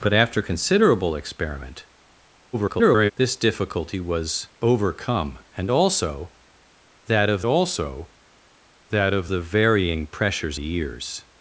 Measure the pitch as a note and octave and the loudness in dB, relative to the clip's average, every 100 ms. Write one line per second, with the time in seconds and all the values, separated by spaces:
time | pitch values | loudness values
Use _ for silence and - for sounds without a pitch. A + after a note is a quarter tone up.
0 | G#2 G#2+ A#2 - - E2 - G3+ G#3+ G#2+ | 4 4 4 0 -2 -4 2 4 4 4
1 | F2+ D2+ - - D#2 C#2+ C2 C2 - _ | 0 -2 -8 -6 -6 -6 -10 -14 -20 _
2 | _ _ _ _ _ A#2 G2+ - A3+ A2 | _ _ _ _ _ -4 -2 4 4 6
3 | G#2 - B2+ - A2+ - F#2+ - D#2+ F#2+ | 2 2 -2 2 0 0 -4 -4 -4 -6
4 | F2 E2 D#2+ - - _ A#2 B2 G2+ - | -2 -2 -2 -6 -10 _ 2 2 0 -2
5 | - A2+ D2 C2 - - F#2+ C3 F#3+ - | -4 -2 -4 -8 -14 -6 0 2 2 0
6 | E2 C#2+ - _ _ _ _ _ _ _ | -4 -6 -12 _ _ _ _ _ _ _
7 | - A2 G#2 G2+ A2+ D#3 F3+ - D2+ C2+ | 0 2 2 2 2 0 0 -2 -6 -8
8 | E2+ _ _ _ _ _ _ _ _ G#2+ | -14 _ _ _ _ _ _ _ _ 0
9 | F#2+ G2 E2+ F#2 E2+ G#2+ A2 G#2+ F2 E2 | 2 0 -2 -4 0 2 4 4 2 -2
10 | D2+ - G#2 - D#2+ D2 D2+ F2 D2 A#1+ | -6 -2 -2 -2 -6 -6 -4 -4 -4 -8
11 | - - - _ | -12 -12 -16 _